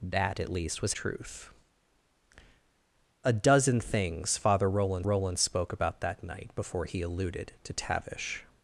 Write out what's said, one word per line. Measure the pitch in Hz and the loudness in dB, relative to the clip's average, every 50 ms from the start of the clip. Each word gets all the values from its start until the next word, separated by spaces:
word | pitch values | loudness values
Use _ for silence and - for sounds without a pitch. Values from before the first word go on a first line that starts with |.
That, | 101 92 87 95 95 95 - - | -4 0 0 2 2 0 0 -2
at | - - | -4 -2
least, | 90 90 82 78 - - | -2 -2 -2 -4 -4 -2
was | - 104 | -2 -2
truth. | - - - - - - - - - - - - - - _ _ _ _ _ _ _ _ _ _ _ _ _ _ _ - - - - _ _ _ _ _ _ _ _ _ _ _ _ _ - | -2 -2 -2 -4 -4 -4 -10 -12 -14 -16 -16 -18 -20 -20 _ _ _ _ _ _ _ _ _ _ _ _ _ _ _ -20 -20 -20 -20 _ _ _ _ _ _ _ _ _ _ _ _ _ 2
A | 131 | 2
dozen | 117 107 - 139 139 139 135 139 120 117 | 2 4 6 6 8 8 6 4 2 2
things | - - - 107 95 85 87 92 - - - | 0 0 0 0 0 0 -2 -4 -2 -4 -4
Father | - - 107 101 98 101 95 | 2 4 4 4 6 4 2
Roland | 95 104 101 95 95 90 | 4 2 2 2 0 0
Roland | 90 101 104 98 95 92 90 - | 2 2 2 2 2 0 0 0
spoke | - - - 92 87 - - | -2 0 0 -2 -2 -2 -2
about | - 85 82 - - | -2 -2 -2 -2 -2
that | - 87 90 - - | -4 -4 -4 -6 -10
night | 87 - 95 92 - - | -12 -10 -10 -12 -8 -6
before | - 98 - - 90 82 | -6 -6 -4 -4 -4 -4
he | - - 95 | -2 -4 -4
alluded | 87 85 87 87 95 87 87 85 - - - - _ | -4 -2 -2 -2 -2 -2 -4 -6 -8 -10 -14 -18 _
to | - - | -8 -8
Tavish. | - - - 90 85 - - - - - - - - - - _ _ | -6 -4 -2 -2 -2 -4 -6 -10 -8 -8 -8 -8 -10 -12 -16 _ _